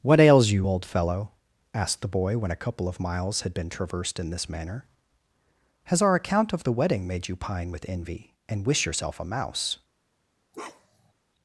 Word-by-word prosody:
"What 155 +4 +7
ails 140 -7 +10
you, 100 -1 +2
old 95 -2 0
fellow?" 90 +3 -2 0.4
asked - - -1
the - - -3
boy, 95 +4 0
when 95 -6 -3
a 85 - -8
couple 115 -7 -4
of 90 +1 -6
miles 90 +3 -2
had 95 - -6
been 90 -2 -6
traversed 90 0 -5
in 80 -2 -6
this 90 0 -5
manner. 85 +11 -9 1.0
"Has 180 +1 +2
our 195 -3 +6
account 205 +5 +2
of 180 - -2
the 130 - 0
wedding 115 -5 +1
made 90 -1 -5
you 90 - -6
pine 90 -2 -7
with 90 - -11
envy, 90 +3 -9 0.2
and 105 -3 -5
wish 145 +2 +3
yourself - - -3
a - - -7
mouse?" - - -3
95 Hz, 185 wpm, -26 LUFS, 90-120 Hz, 1.0 s, ails